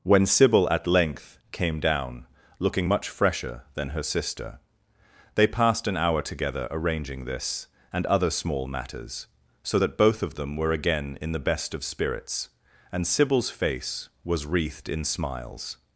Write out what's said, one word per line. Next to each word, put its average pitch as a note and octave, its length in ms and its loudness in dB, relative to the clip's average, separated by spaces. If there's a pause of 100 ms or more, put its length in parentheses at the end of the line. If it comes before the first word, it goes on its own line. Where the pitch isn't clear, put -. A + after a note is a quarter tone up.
When G2 220 6
Sybil A2 460 6
at E2+ 160 0
length F2 520 2 (120)
came D#2+ 280 -2
down, C2+ 460 -2 (320)
looking F2+ 320 0
much G2+ 220 2
fresher C2+ 540 -2 (120)
than C#2+ 140 -4
her D#2 140 -4
sister, A1+ 560 -4 (760)
they G#2+ 100 8
passed A2+ 440 2
an F#2+ 80 0
hour D#2+ 240 2
together C#2 500 -4
arranging D2+ 540 -2
this - 420 -8 (240)
and F2+ 140 -2
other F2+ 240 2
small D2 360 -4
matters, B1 640 -10 (340)
so - 160 -2
that F#2 200 2
both A2 260 4
of D2+ 120 -4
them C#2+ 200 -6
were D#2+ 180 0
again D2+ 500 -2
in E2 100 -4
the D#2+ 60 -2
best D#2 340 -2
of D2 100 -8
spirits, - 680 -6 (420)
and F2+ 140 -2
Sybil's C3 420 2
face - 640 -4 (120)
was E2 220 -2
wreathed D#2 460 -2
in D#2+ 120 -2
smiles. B1 760 -6 (160)